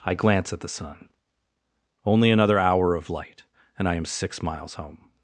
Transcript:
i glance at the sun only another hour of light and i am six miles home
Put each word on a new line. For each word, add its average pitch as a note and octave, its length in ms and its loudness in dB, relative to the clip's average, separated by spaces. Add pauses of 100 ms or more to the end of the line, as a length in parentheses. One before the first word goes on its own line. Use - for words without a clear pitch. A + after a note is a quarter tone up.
i F2+ 100 -2
glance G2+ 360 2
at E2 100 -10
the D2 60 -12
sun - 420 -14 (960)
only A2+ 260 4
another G#2+ 260 4
hour F#2 380 4
of D#2 140 -8
light - 340 -10 (340)
and F#2+ 100 -2
i F2 80 0
am E2 100 -6
six - 360 -8
miles D#2 340 -8
home D#2 360 -16 (140)